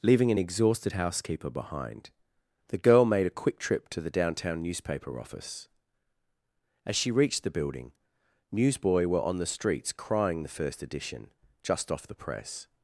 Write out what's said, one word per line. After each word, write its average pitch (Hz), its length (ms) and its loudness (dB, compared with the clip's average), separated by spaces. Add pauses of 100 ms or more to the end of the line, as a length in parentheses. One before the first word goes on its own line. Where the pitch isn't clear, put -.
Leaving 123 280 6
an 101 80 4
exhausted 104 560 0
housekeeper 87 580 -4
behind, 60 600 -10 (560)
the - 100 -6
girl 120 280 8
made 101 220 4
a 87 40 0
quick - 300 -4
trip - 280 -2
to - 120 -6
the 80 100 -6
downtown 85 500 -2
newspaper 71 600 -6
office. - 480 -14 (1160)
As 101 120 -2
she 123 160 0
reached 135 320 2
the 92 60 -2
building, 65 420 -6 (580)
newsboy 98 560 2
were 87 160 2
on 90 140 -2
the 87 100 -2
streets - 460 -4
crying 95 500 -2
the 71 60 -10
first - 340 -6
edition, 65 480 -10 (320)
just - 300 -2
off - 160 -8
the - 60 -14
press. - 520 -12 (160)